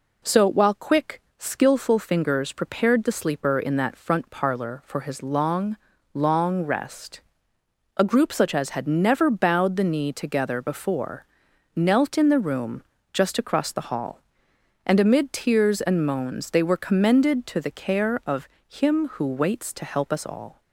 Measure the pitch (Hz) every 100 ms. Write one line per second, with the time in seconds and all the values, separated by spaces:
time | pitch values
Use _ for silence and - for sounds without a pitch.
0 | _ _ - 226 196 - 202 202 - 311
1 | - - _ _ - - 262 269 - 226
2 | - 175 151 139 139 - 170 - 226 240
3 | 226 - 165 151 143 135 139 139 131 -
4 | - 170 - - 139 123 117 131 _ 139
5 | 143 135 131 143 156 180 202 214 _ _
6 | _ 139 151 160 175 185 151 127 - -
7 | - - _ _ _ _ _ _ _ -
8 | 196 247 320 - 190 151 139 135 135 160
9 | 202 277 320 208 175 175 190 185 190 156
10 | 143 - 151 143 131 123 139 143 - 165
11 | - - _ _ _ _ _ - 175 214
12 | 285 - 302 285 170 131 117 123 _ _
13 | _ - 190 - - 160 156 - - 120
14 | 117 - _ _ _ _ _ _ - 196
15 | 202 269 285 - - 226 208 202 - 180
16 | 147 135 127 - - 170 165 180 - 190
17 | 208 254 285 269 - 170 147 - - 196
18 | 214 240 - 135 - _ _ - 285 311
19 | 311 - 139 131 160 226 - - 156 143
20 | 143 156 - 110 110 - _